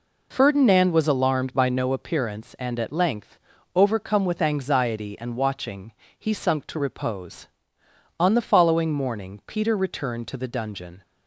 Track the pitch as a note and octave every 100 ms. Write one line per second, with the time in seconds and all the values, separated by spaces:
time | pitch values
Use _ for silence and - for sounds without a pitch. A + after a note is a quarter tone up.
0 | _ _ _ - C#4 C#4+ B3+ F#3 F#3 E3
1 | D3+ C3+ C3 C3 C3 C3 B2+ B2+ B2+ C3
2 | - D#3+ A#2 G#2 - - B2 A#2+ A2+ D#3+
3 | F3 G#2+ _ _ _ _ _ F3+ G3 G#3+
4 | - G#3 F#3+ E3+ D#3 D3 B2+ C3+ B2 G#2+
5 | G#2 G2+ A#2+ A#2+ C3+ C3 - G2 G2+ _
6 | _ _ G#3+ G#3+ - D#3 - D#3+ C#3 -
7 | C3+ G2 F2+ - - _ _ _ _ _
8 | _ _ F3+ A3+ - G3 E3+ E3 E3 D3
9 | C3 A2 F#2+ G2+ - G#3+ G#3+ G#3 F#3 -
10 | C3 A#2 A#2 B2 B2 A#2 A2 G2+ F2 F#2
11 | _ _